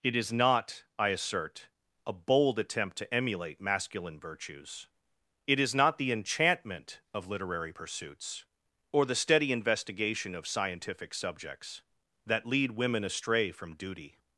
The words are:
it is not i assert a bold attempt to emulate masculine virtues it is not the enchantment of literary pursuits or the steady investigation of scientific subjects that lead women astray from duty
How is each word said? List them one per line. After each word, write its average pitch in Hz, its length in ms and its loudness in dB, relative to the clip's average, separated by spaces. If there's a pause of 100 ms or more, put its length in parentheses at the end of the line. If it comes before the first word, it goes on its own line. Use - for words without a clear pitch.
it 123 120 2
is 113 180 0
not 120 500 4 (140)
i 107 120 4
assert 90 580 -2 (400)
a 107 60 -4
bold 131 440 4
attempt 101 400 -2
to - 160 -6
emulate 95 480 -2
masculine 92 580 -2
virtues 73 680 -12 (580)
it 139 140 4
is 131 160 0
not 143 240 6
the 131 120 0
enchantment 113 880 0 (120)
of 92 140 -6
literary 90 440 -2
pursuits - 760 -10 (480)
or 147 120 6
the 123 120 0
steady 151 340 4
investigation 107 840 -2
of 80 100 -8
scientific 95 680 -4
subjects - 680 -8 (420)
that 110 220 -2
lead 135 240 2
women 117 320 0
astray 107 480 0
from 85 240 -12
duty 82 440 -12 (180)